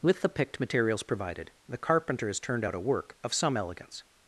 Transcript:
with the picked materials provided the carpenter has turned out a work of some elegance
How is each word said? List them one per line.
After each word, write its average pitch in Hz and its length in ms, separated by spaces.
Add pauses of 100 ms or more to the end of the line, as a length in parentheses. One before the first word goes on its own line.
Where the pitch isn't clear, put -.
with 180 180
the 190 80
picked - 300
materials 113 440
provided 87 480 (180)
the 120 80
carpenter 160 480
has 101 140
turned 117 260
out 95 120
a 90 40
work 107 460
of 120 100
some 139 220
elegance - 480 (220)